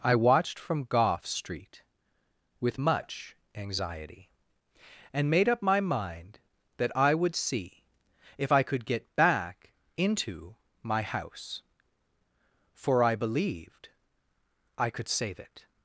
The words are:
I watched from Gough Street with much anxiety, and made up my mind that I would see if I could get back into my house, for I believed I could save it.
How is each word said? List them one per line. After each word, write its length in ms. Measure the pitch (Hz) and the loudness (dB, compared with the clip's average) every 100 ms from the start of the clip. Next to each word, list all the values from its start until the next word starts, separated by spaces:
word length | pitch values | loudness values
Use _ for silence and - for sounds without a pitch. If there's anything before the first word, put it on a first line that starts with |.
I 120 | 123 | 4
watched 420 | 123 117 143 - - | 4 6 6 4 -10
from 280 | - 156 | -6 -4
Gough 400 | 127 120 110 85 | 0 2 2 0
Street 580 | - - - 87 - - _ _ _ _ _ _ _ _ | -4 -8 -8 -12 -12 -20 _ _ _ _ _ _ _ _
with 200 | 120 - | -4 0
much 580 | 151 127 - - - - _ 104 | 0 0 -4 -14 -16 -20 _ -12
anxiety, 720 | 101 95 87 82 76 - - _ _ _ _ _ - - - | -8 -4 -4 -6 -12 -16 -20 _ _ _ _ _ -20 -20 -8
and 180 | 139 143 | -2 2
made 200 | 160 208 | 4 4
up 120 | 240 | 2
my 180 | 196 196 | 2 2
mind 600 | 196 123 95 85 87 - _ _ _ - | 2 -2 -4 -10 -16 -20 _ _ _ -4
that 140 | 120 127 | -2 2
I 180 | 139 | 2
would 220 | 160 175 - | 4 0 -2
see 480 | - 120 87 _ _ _ _ _ - - | -4 -4 -6 _ _ _ _ _ -20 -8
if 160 | 139 | 2
I 120 | 139 | 2
could 220 | 135 131 110 | 2 -4 -2
get 300 | 117 _ - | -4 _ 2
back 560 | 170 131 87 - - _ _ - | 4 4 -4 -14 -20 _ _ -4
into 600 | 190 214 - 82 110 113 _ _ | -2 -2 -6 -8 -14 -20 _ _
my 180 | 113 110 | -2 -2
house, 600 | 104 104 80 - - - _ _ _ _ _ _ _ _ _ _ _ | -2 -6 -6 -14 -14 -14 _ _ _ _ _ _ _ _ _ _ _
for 300 | _ - 127 | _ 2 4
I 120 | 117 110 | 4 2
believed 760 | 113 123 196 87 - _ - _ _ _ _ _ _ _ _ - | -2 -2 -2 -6 -12 _ -20 _ _ _ _ _ _ _ _ -4
I 120 | 120 | -4
could 180 | - - | -4 -6
save 320 | - 110 87 | -4 -4 -8
it. 260 | 85 - _ _ | -16 -20 _ _